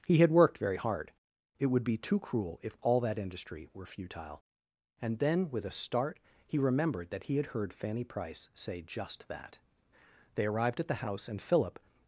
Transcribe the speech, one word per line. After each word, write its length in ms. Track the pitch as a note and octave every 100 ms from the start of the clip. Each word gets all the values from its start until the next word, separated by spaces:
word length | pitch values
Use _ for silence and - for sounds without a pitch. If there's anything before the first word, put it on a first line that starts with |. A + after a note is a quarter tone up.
He 120 | - D#3+
had 140 | E3
worked 260 | E3+ D#3+ -
very 200 | G2+ F#2
hard, 360 | A#2 F2+ - _ _ _ _ _
it 80 | C#3
would 160 | B2+
be 140 | A#2 A2
too 220 | - G3+
cruel 400 | - A#2 F2+ E2+
if 120 | A2 -
all 180 | A#2+ B2
that 180 | A#2 G#2+
industry 500 | F#2+ F2+ - D#2 D2+
were 140 | F#2+
futile. 560 | F2+ - F2+ F2 D#2 D2 _ _ _ _ _ _
And 200 | A2+ A2+
then 320 | C#3+ E3+ F3
with 140 | B2
a 60 | G2
start 480 | - - B2 C#3+ - _ _
he 120 | _ D3+
remembered 540 | C3+ C3 E3 F#2+ F2
that 120 | G2
he 140 | - C#3+
had 100 | C#3+
heard 240 | A#2 G2
Fanny 320 | - A2 A2+
Price 460 | B2 G#2+ E2 D#2 -
say 260 | - - F2+
just 460 | E2 A2 G2 - -
that. 320 | D#2+ - - _ _ _ _ - - _
They 100 | -
arrived 340 | G#2 G#2+ A#2+ -
at 80 | -
the 160 | -
house, 240 | A2+ G2+ -
and 140 | G2+
Philip 400 | - E3+ F#2 - _ _